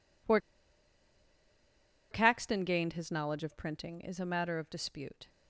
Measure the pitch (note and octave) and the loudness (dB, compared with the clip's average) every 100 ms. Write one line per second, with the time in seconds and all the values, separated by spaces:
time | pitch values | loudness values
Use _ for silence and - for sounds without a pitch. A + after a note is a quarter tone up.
0 | _ _ - A3 _ _ _ _ _ _ | _ _ 4 4 _ _ _ _ _ _
1 | _ _ _ _ _ _ _ _ _ _ | _ _ _ _ _ _ _ _ _ _
2 | _ - A3+ A#3+ - G#3+ F3+ F3 E3 E3+ | _ 4 6 4 0 0 2 2 2 -2
3 | D#3+ D#3 D3 D3+ D3+ - E3 D#3 E3 E3+ | -4 -2 -2 -2 -4 -6 -8 -6 -10 -10
4 | - F3+ F3+ F3 F3 E3 D3+ E3 - C#3+ | -8 -4 -2 0 0 -2 -4 -8 -8 -8
5 | C3+ - - _ | -12 -12 -20 _